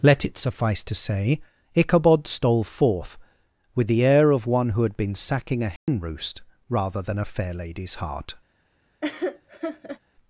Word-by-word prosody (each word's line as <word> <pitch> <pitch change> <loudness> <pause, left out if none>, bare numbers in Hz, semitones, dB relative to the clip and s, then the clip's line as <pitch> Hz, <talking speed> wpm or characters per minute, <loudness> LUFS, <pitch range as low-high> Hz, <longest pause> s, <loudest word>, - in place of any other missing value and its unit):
Let 145 0 +6
it - - -6
suffice 115 -6 0
to 110 - -3
say, 110 - +2 0.3
Ichabod 170 -2 +5
stole 115 -3 +2
forth 90 - -1 0.6
with 125 -3 +1
the 120 +2 +3
air 145 +3 +7
of 135 -6 +1
one 125 0 +1
who 115 +2 0
had 110 -2 -2
been 100 -2 -3
sacking 130 +4 +1
a 110 - -3
hen 120 - -4
roost, 80 -4 -5 0.3
rather 95 +1 -2
than 100 +2 -6
a 105 - -3
fair 90 -4 -7
lady's 90 +1 -4
heart. - - -9
115 Hz, 150 wpm, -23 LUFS, 100-135 Hz, 0.6 s, air